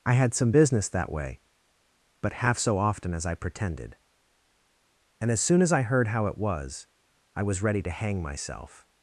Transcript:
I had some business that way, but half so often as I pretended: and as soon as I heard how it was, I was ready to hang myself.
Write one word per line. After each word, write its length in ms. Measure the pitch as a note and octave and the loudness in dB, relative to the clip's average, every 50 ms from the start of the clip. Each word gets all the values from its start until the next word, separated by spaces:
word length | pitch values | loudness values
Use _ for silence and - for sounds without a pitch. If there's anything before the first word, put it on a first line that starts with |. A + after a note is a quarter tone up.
| _ | _
I 80 | - B2 | 2 4
had 200 | B2+ C3+ A#2+ - | 4 4 2 2
some 180 | - B2+ A#2 | 2 2 6
business 400 | A2 D3+ D#3 C3+ C3 G#2+ F#2+ - | 8 8 6 6 4 0 -2 -2
that 240 | - F#2 E2 - | -4 -4 -4 -2
way, 280 | - D2+ C#2+ C2 B1 _ _ _ _ _ _ _ _ _ _ _ _ _ _ _ _ _ | -4 -6 -6 -6 -10 _ _ _ _ _ _ _ _ _ _ _ _ _ _ _ _ _
but 140 | - - - | -6 -6 -4
half 240 | - B2 A#2+ A#2+ - | 0 0 0 0 0
so 200 | - A#2+ G#2+ F#2 | 0 0 2 2
often 360 | G2+ G#2+ G#2 - - F2+ F2 | 2 0 -2 -2 -6 -6 -6
as 120 | E2 E2 | -4 -4
I 80 | F2 E2+ | -6 -6
pretended: 640 | - - F2+ - - A2 F#2 D#2 C2 A#1 A1+ - _ _ _ _ _ _ _ _ _ _ _ _ _ _ _ _ _ _ _ _ _ _ _ _ _ | -4 -6 -8 -6 -4 -6 -6 -6 -8 -10 -14 -16 _ _ _ _ _ _ _ _ _ _ _ _ _ _ _ _ _ _ _ _ _ _ _ _ _
and 100 | A2+ A#2 | -2 -2
as 100 | A#2 G#2+ | 0 0
soon 220 | - - F3 F3+ | 2 4 4 4
as 100 | F#3 D#3+ | 6 4
I 100 | F3 C#3 | 2 0
heard 260 | B2+ G#2+ C3 B2+ A#2+ G#2+ | 2 2 2 2 2 2
how 180 | A2+ A2+ G#2+ | 0 -2 -2
it 120 | G2 - - | -2 -2 -2
was, 480 | G#2 G#2 F2+ D2+ C#2 C2+ - - - _ _ _ _ _ _ _ _ _ _ | -4 -2 -2 -4 -6 -10 -12 -14 -16 _ _ _ _ _ _ _ _ _ _
I 60 | - | -4
was 200 | G2+ G2+ G2 F2+ | -2 -2 -2 0
ready 200 | G2+ A2 G#2 G2+ | 0 0 0 0
to 80 | F2 F2+ | -2 -4
hang 320 | E2 - A2+ G#2 G2+ F#2+ | -6 -4 -4 -4 -4 -4
myself. 680 | E2 C#2+ C#2+ C#2 - - A#1+ G#1 A#1+ - - - _ _ _ _ | -4 -6 -8 -10 -10 -10 -12 -12 -14 -18 -20 -20 _ _ _ _